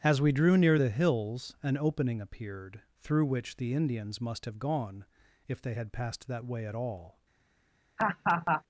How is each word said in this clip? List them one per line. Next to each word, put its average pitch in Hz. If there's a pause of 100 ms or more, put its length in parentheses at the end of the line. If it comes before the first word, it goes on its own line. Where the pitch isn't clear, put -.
As 151
we 147
drew 160
near 160
the 135
hills 120
an 135
opening 135
appeared, 98 (180)
through 151
which 127
the 120
Indians 120
must 117
have 107
gone 113 (400)
if 127
they 120
had 110
passed 117
that 120
way 117
at 104
all. 107 (1500)